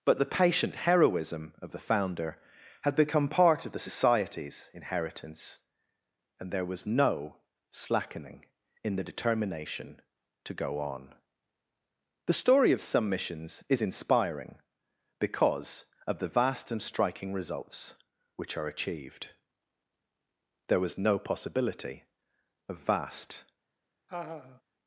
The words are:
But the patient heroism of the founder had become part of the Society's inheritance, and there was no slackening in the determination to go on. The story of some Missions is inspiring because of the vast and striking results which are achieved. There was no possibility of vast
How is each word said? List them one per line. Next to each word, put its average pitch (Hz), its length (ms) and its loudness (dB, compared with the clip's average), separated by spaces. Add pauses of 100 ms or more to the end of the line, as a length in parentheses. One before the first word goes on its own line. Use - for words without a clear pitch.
But 139 140 4
the 139 80 2
patient 175 520 2
heroism 90 840 2
of 90 100 -10
the - 140 -12
founder 90 540 0 (420)
had 143 140 0
become 151 320 2
part 160 380 4
of 117 60 -8
the - 140 -2
Society's 95 880 0
inheritance, 82 840 -4 (800)
and 92 120 -8
there 92 140 -2
was 90 220 -4
no 104 500 0 (320)
slackening - 760 -4 (380)
in 101 120 0
the 92 80 -2
determination 90 1000 -4 (420)
to - 120 -10
go 73 240 -4
on. 67 340 -6 (1120)
The 175 80 2
story 254 380 6
of 120 100 2
some 110 280 2
Missions 82 600 -4
is 120 120 2
inspiring 92 760 0 (600)
because 87 680 0 (220)
of 92 100 -2
the 92 100 -4
vast 123 460 0
and 110 100 -2
striking 98 520 -2
results 82 640 -4 (420)
which - 180 -8
are 78 120 -4
achieved. 73 640 -8 (1400)
There 98 100 4
was 90 180 -2
no 101 220 2
possibility 92 840 -4 (640)
of 87 100 -8
vast - 720 -2 (1400)